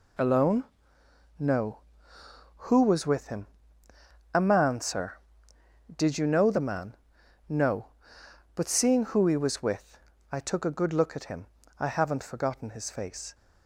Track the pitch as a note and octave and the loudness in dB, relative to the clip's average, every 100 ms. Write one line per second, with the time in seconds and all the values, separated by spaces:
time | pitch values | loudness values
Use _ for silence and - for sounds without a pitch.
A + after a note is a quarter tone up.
0 | _ - B2+ B2+ D3+ A3 - _ _ _ | _ -2 2 4 4 2 -4 _ _ _
1 | _ _ _ - C#3+ B2+ G#2+ - _ _ | _ _ _ -4 0 0 0 -8 _ _
2 | _ - - - - _ - B3 A#3+ E3+ | _ -20 -20 -20 -20 _ 2 4 4 2
3 | D3 C#3 - G#2+ G2+ _ _ _ _ - | 0 -2 -2 -12 -12 _ _ _ _ -20
4 | _ - _ F3 F#3+ G3+ C#3+ A#2+ - G#2 | _ -20 _ 0 4 4 4 0 -6 -6
5 | F#2 - _ _ _ _ _ _ - - | -8 -12 _ _ _ _ _ _ -20 -2
6 | D#3 C#3+ D3+ D#3 G#3+ A3 C3 F#2+ F#2+ - | -2 0 0 2 2 2 -2 -6 -10 -18
7 | _ _ _ _ - D3+ C#3 G2+ - _ | _ _ _ _ -6 0 2 0 -6 _
8 | - - - - _ - E3+ - B3 B3+ | -20 -20 -20 -20 _ -8 -2 0 2 2
9 | A3 G#3+ F#3 D3 C#3+ - A#2 G2+ - - | 2 2 2 2 0 -2 -2 -4 -8 -20
10 | _ _ _ C#3 - F3+ E3 D3 F3 D#3 | _ _ _ -8 -4 -2 -2 -2 0 2
11 | D#3+ - - F2 G2+ _ _ _ C#3 E3 | 0 -2 -10 -12 -12 _ _ _ -4 0
12 | D3+ C#3 - - C3+ B2+ A2+ G#2+ - - | 0 -2 -6 -4 -4 -4 -12 -12 -12 -8
13 | F#2+ - - - _ _ | -10 -10 -16 -18 _ _